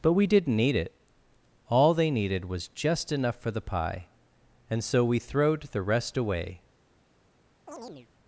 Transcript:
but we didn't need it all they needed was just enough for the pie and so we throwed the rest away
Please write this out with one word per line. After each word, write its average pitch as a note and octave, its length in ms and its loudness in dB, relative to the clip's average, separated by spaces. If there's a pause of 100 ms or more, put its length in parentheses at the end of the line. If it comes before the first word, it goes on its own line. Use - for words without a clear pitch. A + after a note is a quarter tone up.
but D#3+ 120 2
we G3+ 140 4
didn't F3+ 280 4
need A#2+ 200 2
it F2 180 0 (720)
all C#3 260 4
they D#3+ 180 2
needed G2 340 0
was F2+ 220 -6
just - 440 -4
enough C3 280 -2
for A#2 120 -4
the G#2 100 -6
pie F2 460 -6 (640)
and A2+ 140 -2
so A#2+ 220 2
we A#2+ 140 2
throwed D3 520 0
the G#2 100 -2
rest G#2+ 360 -2
away F2+ 440 -4 (1700)